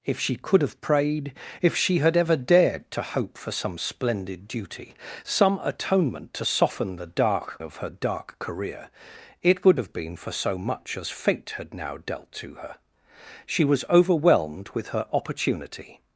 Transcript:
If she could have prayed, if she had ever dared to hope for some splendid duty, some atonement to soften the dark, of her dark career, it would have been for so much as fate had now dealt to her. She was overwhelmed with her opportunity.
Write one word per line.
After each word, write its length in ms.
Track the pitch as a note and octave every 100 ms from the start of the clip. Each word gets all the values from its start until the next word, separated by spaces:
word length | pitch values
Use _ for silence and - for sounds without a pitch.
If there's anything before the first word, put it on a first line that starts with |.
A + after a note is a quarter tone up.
If 160 | - B2+
she 160 | -
could 280 | A#2+ - F#3+
have 180 | C#3+ -
prayed, 500 | - D3 D3 D3+ C#3 - - -
if 140 | F3
she 240 | - - F3
had 180 | D#3 E3+
ever 180 | E3
dared 540 | D#3+ B2+ F3 D3+ E2 _
to 120 | -
hope 340 | G2+ C3+ G#2 -
for 140 | -
some 260 | - G2+ F2
splendid 680 | - - A#2+ G#2+ F#2+ F#2 G2+
duty, 480 | A#2 G2 - - - - -
some 360 | - - F#3+ G3
atonement 720 | - - - F#3+ D3 D#2 E2
to 100 | -
soften 500 | A2+ - A2+ - G#2
the 100 | F2+
dark, 540 | F2 G#2+ A2+ G2 - -
of 160 | D#2+ -
her 120 | E2+
dark 480 | F#2+ A#2+ F#2 - _
career, 520 | - F2 G2 D2 - _ - - - _
it 220 | F3 F3+
would 160 | G3
have 180 | D3+ G2
been 240 | F2+ D#2+ F2+
for 160 | -
so 240 | - A2 F#2
much 400 | G#2 - - -
as 120 | -
fate 440 | - - E3 - -
had 160 | D#2+
now 240 | F2+ D2 D2
dealt 360 | - E2+ -
to 220 | - D2+
her. 220 | - - - _ _ _ - - -
She 180 | - -
was 220 | C#3+ C#3 -
overwhelmed 800 | F3 F3 E3 E3 A#2 D#2 D#2+ G2+
with 200 | A#2 -
her 180 | A2 -
opportunity. 880 | - - C#3+ - F#2 C#2+ - - - _